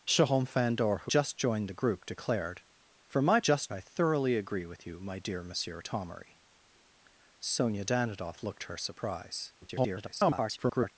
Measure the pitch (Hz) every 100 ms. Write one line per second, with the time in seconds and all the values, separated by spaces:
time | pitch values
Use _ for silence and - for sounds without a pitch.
0 | - - 135 135 127 131 120 117 110 98
1 | - 147 139 - 127 107 101 92 127 95
2 | - 90 - 110 85 92 _ _ _ _
3 | _ 143 147 226 - 143 - 98 - -
4 | 165 151 131 117 101 101 85 85 87 85
5 | 98 95 92 92 87 87 - 82 - 110
6 | 87 - - - _ _ _ _ _ _
7 | _ _ _ _ - - 120 104 101 123
8 | 120 98 87 - 107 - - 87 - -
9 | 110 87 90 - - _ - 139 117 95
10 | - - 190 143 110 - 123 131 110